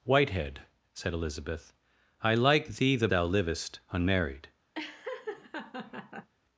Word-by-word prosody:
Whitehead," 95 - +3 0.3
said 95 - -4
Elizabeth, 80 -3 -6 0.5
I 110 0 +5
like 140 +6 +6
thee 130 +5 +3
the 115 -3 +3
thou 90 -3 +3
livest 85 -2 -1
unmarried." 90 -6 0
95 Hz, 90 wpm, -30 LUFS, 85-120 Hz, 0.5 s, like